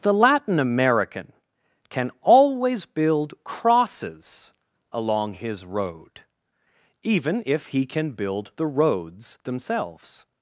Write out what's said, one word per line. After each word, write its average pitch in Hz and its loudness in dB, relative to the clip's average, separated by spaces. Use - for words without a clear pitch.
The 202 2
Latin 208 4
American 120 2
can 127 -4
always 254 4
build 156 0
crosses - -2
along 107 -2
his 98 -8
road, 90 -8
even 185 -2
if 147 -2
he 135 -2
can 156 -6
build 101 -6
the 160 -4
roads 113 -2
themselves. 123 -8